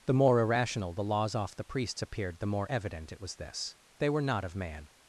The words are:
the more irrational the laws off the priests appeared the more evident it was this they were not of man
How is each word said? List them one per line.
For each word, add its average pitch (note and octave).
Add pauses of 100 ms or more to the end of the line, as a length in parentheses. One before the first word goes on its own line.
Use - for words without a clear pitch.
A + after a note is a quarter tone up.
the C#3
more C3
irrational A2+
the G2+
laws G#2
off G#2
the -
priests -
appeared F#2
the A2
more G2+
evident F2+
it -
was F2+
this - (240)
they D3
were D3
not A#2+
of F2+
man D2+ (200)